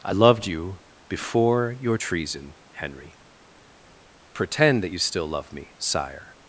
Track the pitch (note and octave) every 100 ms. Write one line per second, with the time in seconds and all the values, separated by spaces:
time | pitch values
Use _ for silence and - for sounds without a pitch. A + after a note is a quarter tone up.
0 | G2 G2 A#2 A2+ G2+ D#2+ F2 F#2+ - -
1 | - F#2+ - A#2 A#2 A#2+ A#2+ B2 B2 A2+
2 | - F2 D2+ C#2+ C#2 - - - D2 C2+
3 | C#2+ - - - - - - - - -
4 | - - - - G2 - D3+ B2 F#2 F2
5 | - F#2 D#2+ D#2 - D2+ - - - D#2+
6 | C#2 C#2 - -